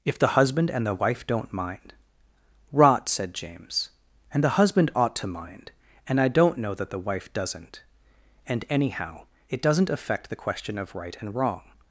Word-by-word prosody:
If - - -2
the - - +4
husband 135 +6 +4
and 125 -3 -2
the 105 -1 -1
wife 120 +6 -1
don't 115 -4 -3
mind" 90 0 -8 0.8
"Rot," 140 -4 +7
said 95 -3 +2
James. 85 0 -5 0.4
"And 145 - +1
the 150 - +5
husband 190 -2 +4
ought 120 -2 +2
to - - -5
mind, 85 0 -12 0.4
and 130 0 +1
I 135 - +5
don't 165 +5 +5
know 105 -4 -4
that - - -7
the 95 - -7
wife 95 0 -6
doesn't. - - -6 0.6
And, 120 -3 -3
anyhow, 120 - -2 0.2
it 130 - -5
doesn't 155 +6 +3
affect - - -4
the - - -6
question 105 - -6
of 100 -2 -8
right 85 0 -9
and 105 -2 -9
wrong." 125 -7 -2
120 Hz, 180 wpm, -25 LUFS, 95-140 Hz, 0.8 s, Rot